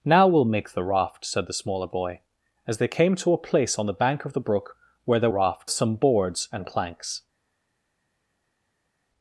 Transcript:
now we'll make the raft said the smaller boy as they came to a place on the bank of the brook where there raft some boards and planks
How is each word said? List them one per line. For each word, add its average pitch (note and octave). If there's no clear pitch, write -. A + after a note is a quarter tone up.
now F3+
we'll D#3+
make G#2+
the F#2
raft F#2
said F#2+
the F2+
smaller F#2+
boy F2+
as A2+
they A#2+
came F3+
to F3
a D#3+
place -
on G#2+
the G#2
bank C3+
of C#3+
the C3+
brook G#2+
where A#2
there A2+
raft F#2+
some A2
boards G#2
and F#2+
planks -